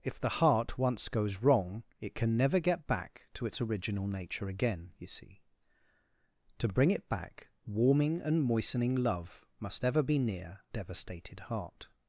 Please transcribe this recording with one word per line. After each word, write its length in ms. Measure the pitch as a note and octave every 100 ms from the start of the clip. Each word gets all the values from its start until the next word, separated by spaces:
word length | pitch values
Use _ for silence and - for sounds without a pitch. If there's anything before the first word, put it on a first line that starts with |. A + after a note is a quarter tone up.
If 160 | C3+ -
the 220 | A#2 -
heart 380 | D#3+ A2+ A#2 -
once 300 | B2+ A#2 -
goes 340 | A2+ G#2+ F#2+
wrong, 400 | B2 B2 F2+ G#2+ - _
it 160 | A2
can 200 | - A2+
never 240 | A2+ C#3 F3+
get 280 | E3+ E3 -
back 400 | G2+ - - -
to 100 | -
its 160 | A#2 -
original 460 | A2+ G#2 F2+ G2+ G2
nature 400 | G2 F2+ - G2
again, 460 | F#2+ A#2+ F2 F2+ -
you 80 |
see. 360 | F#2 - - F#2+ _ _ _ _ _ _ _ _ _ _ _ -
To 100 | A2+
bring 220 | F#2+ D3
it 180 | G3 _
back, 420 | F#2 E2+ - - _ -
warming 520 | G#2 B2 C#3+ D3 E3
and 240 | D3+ D#3+
moistening 520 | C3 A2+ - A#2+ B2
love 500 | C3 B2 F2+ E2+ - _ _
must 260 | G2+ -
ever 160 | B2+ D3
be 160 | C3+ D3+
near 440 | A#2+ F#2 E2+ G2 _
devastated 680 | A#2 F2+ F2+ - F2 - G2
heart. 500 | - A2+ E2+ _ - _